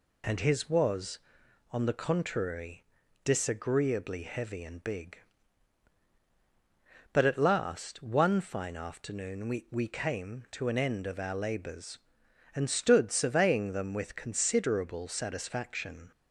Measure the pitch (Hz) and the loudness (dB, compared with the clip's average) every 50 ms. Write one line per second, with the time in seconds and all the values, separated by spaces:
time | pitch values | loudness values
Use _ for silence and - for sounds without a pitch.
0 | _ _ _ _ - 113 107 98 - 147 147 - - - 160 170 156 110 98 95 | _ _ _ _ -2 -2 0 2 2 2 2 2 0 0 2 4 4 4 2 -2
1 | 92 - - - _ _ _ _ _ _ _ _ _ _ - 120 120 117 113 - | -4 -8 -12 -14 _ _ _ _ _ _ _ _ _ _ -2 0 0 0 0 -2
2 | - - 165 180 160 - - 120 95 90 85 85 85 85 87 - _ _ _ _ | 0 0 0 0 0 -2 -2 -2 -2 -2 -4 -6 -8 -12 -12 -18 _ _ _ _
3 | _ _ _ _ _ 135 135 - - - 113 104 - 127 127 139 143 135 123 104 | _ _ _ _ _ 2 2 2 2 -2 -2 -2 0 2 2 4 4 4 0 0
4 | 85 - 95 90 85 - - 123 120 107 104 87 85 80 85 85 _ 113 107 90 | -2 -4 -6 -6 -6 -6 -6 -6 -6 -6 -8 -10 -10 -10 -12 -8 _ -6 -6 -6
5 | 80 87 - - _ _ _ _ _ _ _ _ _ _ _ _ _ _ _ _ | -8 -12 -18 -20 _ _ _ _ _ _ _ _ _ _ _ _ _ _ _ _
6 | _ _ _ _ _ _ _ _ _ _ _ _ _ _ _ _ _ _ - - | _ _ _ _ _ _ _ _ _ _ _ _ _ _ _ _ _ _ -20 -20
7 | _ _ _ 147 131 135 131 - 139 170 196 180 107 90 85 - - - - - | _ _ _ 6 6 6 4 6 4 4 4 4 0 -4 -8 -8 -12 -14 -14 -12
8 | - 113 113 139 160 185 202 196 - - - 101 92 90 85 82 82 85 - - | -10 0 4 4 4 6 4 2 0 -2 -6 -4 -4 -4 -6 -6 -8 -8 -10 -10
9 | - - 104 101 95 95 95 98 107 113 123 117 - _ 117 117 120 110 - - | -12 -10 -8 -6 -6 -6 -6 -6 -4 -4 -4 -4 -6 _ -4 -2 -2 -2 -4 -4
10 | - 156 139 98 90 95 113 127 123 _ - - 135 120 117 123 139 135 117 98 | -4 -2 -2 -4 -6 -8 -10 -12 -14 _ -8 -4 -2 0 0 2 0 0 -2 -2
11 | 92 95 92 95 95 95 95 95 104 107 110 104 95 92 85 85 - - - - | -4 -6 -6 -4 -4 -4 -4 -2 -2 -2 -2 -4 -6 -8 -12 -10 -12 -14 -16 -16
12 | _ _ _ _ _ _ _ _ _ - - 139 139 131 - - - - 247 202 | _ _ _ _ _ _ _ _ _ -10 -4 -2 -2 0 -2 2 8 8 8 8
13 | 120 98 - - - 127 120 160 190 190 147 107 104 98 92 98 95 98 98 104 | 8 4 0 0 0 2 4 4 6 6 4 4 2 0 -2 -2 -2 -2 -2 -2
14 | 98 - - - - 120 104 - - - - 233 196 135 110 98 90 82 - 85 | -4 -4 -8 -10 -8 -6 -2 -2 0 2 2 2 4 4 2 2 0 -2 -6 -8
15 | 90 - - - 120 101 95 90 - - - 123 120 - - - - 90 85 82 | -8 -6 -6 -6 -4 -4 -4 -6 -6 -4 -4 -4 -4 -4 -8 -8 -8 -8 -10 -12
16 | 90 90 _ _ _ _ | -16 -18 _ _ _ _